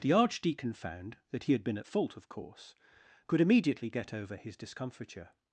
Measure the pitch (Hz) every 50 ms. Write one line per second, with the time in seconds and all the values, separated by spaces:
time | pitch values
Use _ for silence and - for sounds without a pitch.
0 | - 131 165 214 240 233 - - - 175 147 - - 120 113 - - 87 82 90
1 | 90 98 - _ _ _ - 120 - - 139 117 95 123 107 104 - - - 208
2 | 170 - - 107 _ _ - 107 - 82 - - - - _ _ _ _ _ _
3 | _ - - _ _ - 165 160 170 180 240 240 - 151 123 - 123 113 - 123
4 | 113 - - 107 104 95 101 92 - 113 98 _ 113 - - - 131 127 - -
5 | 120 - - 95 85 - _ _ _ _